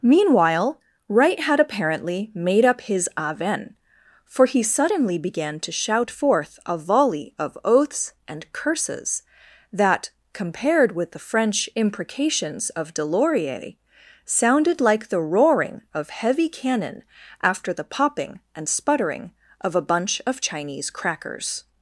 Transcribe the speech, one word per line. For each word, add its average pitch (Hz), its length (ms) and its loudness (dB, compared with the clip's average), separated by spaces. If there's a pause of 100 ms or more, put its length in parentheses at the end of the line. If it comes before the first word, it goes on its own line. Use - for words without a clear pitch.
Meanwhile 240 760 4 (280)
Wright 277 340 2
had 294 180 2
apparently 190 720 -2
made 180 300 2
up 247 180 2
his 185 340 -4
aven; 156 600 -6 (500)
for - 200 4
he 247 180 0
suddenly 277 560 0
began 156 400 -6
to - 120 -8
shout 226 380 -2
forth 208 560 0
a 175 100 -4
volley 170 640 0
of 151 260 -6
oaths 269 500 2 (140)
and 156 260 -14
curses, - 680 -4 (500)
that, 190 380 2 (240)
compared 240 600 0
with 165 180 -4
the 160 80 -16
French 220 560 -2
imprecations 208 960 -2
of 160 240 -8
Delorier, 165 760 0 (520)
sounded 302 560 2
like 220 300 2
the 185 100 0
roaring 170 640 2 (100)
of 151 180 -6
heavy 294 380 0
cannon 247 540 -4 (400)
after 185 320 -2
the 160 100 -8
popping 277 560 -4 (160)
and 156 120 -8
sputtering 214 640 -2 (280)
of 180 160 -4
a 180 60 4
bunch 175 440 -2
of 262 160 -4
Chinese 147 520 -8
crackers. - 720 -6 (180)